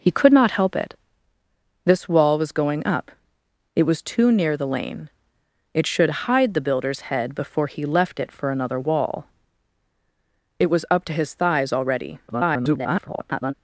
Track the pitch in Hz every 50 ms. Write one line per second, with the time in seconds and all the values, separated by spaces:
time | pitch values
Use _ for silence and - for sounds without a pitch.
0 | _ 185 - - - 277 277 269 247 202 - - 190 190 - - - - - _
1 | _ _ _ _ _ _ _ _ _ _ _ _ _ _ _ _ _ 170 185 180
2 | - - 170 160 151 151 151 151 160 151 - 160 147 147 147 147 - 202 175 120
3 | - - - _ _ _ _ _ _ _ _ _ _ _ _ 156 160 139 165 -
4 | _ - - - 233 240 233 202 170 156 151 143 143 135 131 131 - 64 - -
5 | 160 151 _ _ _ _ _ _ _ _ _ _ _ _ _ 160 160 - - -
6 | 170 151 151 - - - 247 262 262 233 185 151 135 143 139 131 - 135 139 -
7 | - - 139 127 117 127 143 - 143 - - 156 147 143 - - 147 143 151 175
8 | 180 - - - 127 - - - - 139 135 135 127 123 131 127 131 151 160 151
9 | 123 - - - - _ _ _ _ _ _ _ _ _ _ _ _ _ _ _
10 | _ _ _ _ _ _ _ _ _ _ _ _ 180 165 165 165 - - 180 180
11 | _ - 151 160 151 - - _ 175 175 160 143 135 131 123 131 131 127 131 123
12 | - 71 - - _ - 113 120 175 170 151 123 123 143 151 127 127 - 151 196
13 | - - - - - - 147 - - 135 - _